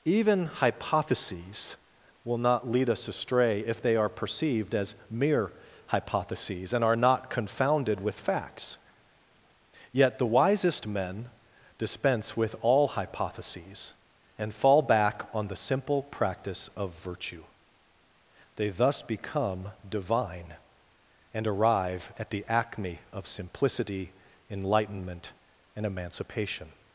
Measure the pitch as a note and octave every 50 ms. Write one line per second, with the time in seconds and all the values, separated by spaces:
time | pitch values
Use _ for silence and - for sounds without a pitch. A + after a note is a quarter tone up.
0 | _ D#3 F#3+ A3 A3 G#3+ G#3 F#3+ F3 D3+ - - C#3 A#2+ - - - - - D#3
1 | D3 - C3 - - - G2 E2+ E2+ F#2 G#2+ - - - - - _ _ _ _
2 | _ - _ _ _ A#2 A#2+ A#2 A#2+ B2 B2 A#2 - B2 A2+ B2+ C3 A#2 A2 -
3 | - - G2+ - - - B2+ B2 B2 A#2 G#2+ G2+ A2 A2 A#2 - - B2 A2+ A2+
4 | G#2+ G2+ - - G#2+ - - - D#3+ D#3 B2 A2 G#2 F2+ A#2 G#2 G2+ - - -
5 | - - A2 A#2 C3+ D#3 D3+ B2 G#2 E2+ - - - - - - - - - G2+
6 | - - - G2+ F#2 - A2 - - - G2 F2+ F#2 F2 A#2 A#2+ A#2 A2+ A2+ A#2
7 | A#2+ B2+ C3 B2+ - - - B2+ G#2+ F#2+ - - C3 C#3 D3+ D3+ C3 A2+ G#2 F#2+
8 | G2 G#2 - - - - G3 C#3+ E2+ - - - - - - - _ - _ _
9 | _ _ _ _ _ _ _ _ _ _ _ _ _ _ _ - - - - C3
10 | C3+ B2+ - - C3 A2+ A2 B2 D3+ F#3+ G#3 G3 - F3 - - - G#2+ G#2 G2+
11 | F#2+ F2+ F#2 G#2 A#2+ B2 - _ _ _ _ - - - - - A#2 G#2 - -
12 | - C#3 B2+ A2 G#2+ - - A#2 A2+ G#2+ - - - A#2 C3 C#3+ D3 C3 - A2
13 | F#2 - - - G2+ F2+ - - - - - F2+ E2+ F#2+ G2+ - - - - _
14 | _ _ _ _ _ _ _ - G#2+ G#2+ G#2 - - C3+ C#3 D#3 D3 B2+ A#2 G#2+
15 | G#2 G#2 - - - - - A2 G#2 F#2+ F#2+ - - - C3+ C3+ - - C#3+ C#3+
16 | C3 - - - A2 F#2+ F2+ - - G2+ F2+ - - - - - G2+ F#2 E2+ -
17 | - F#2 F2 - - - F2+ E2 D#2 - _ _ _ _ _ _ _ _ _ _
18 | _ _ _ _ _ _ _ - - _ _ - G#2+ G#2 F2+ F2+ A#2+ C#3 C#3 -
19 | - - A2+ G2 - - - D3+ B2+ G2+ F#2 F#2 F#2+ G2+ - - - G2 G#2+ G#2
20 | F#2 F2+ A2 A#2+ A#2+ F2 F2+ F2+ E2+ D#2+ D#2+ - - _ _ _ _ _ _ _
21 | _ _ _ _ _ _ - A2 A2 A2 G2+ G2 G#2+ A2+ A2+ G2 F#2 F2+ F#2 F#2
22 | - - - - A2 - - G2+ - - A2+ A#2 A2+ - - - G2+ F2+ E2+ -
23 | - - - G2+ F#2 - - - F2+ F2+ - - C#3+ B2 - - A2 G#2 G2 F#2+
24 | F#2 E2 - - - - - _ _ _ G#2 G2 F#2+ F#2+ G#2 G#2+ G#2+ G2+ G2+ F#2+
25 | F#2 F#2 F2+ F2 - - - _ _ _ _ _ _ _ _ G#2+ G#2+ G#2 F#2+ F#2
26 | F2 F2 - - - - - A2+ G#2 G2 - - E2+ D#2 - _ _ _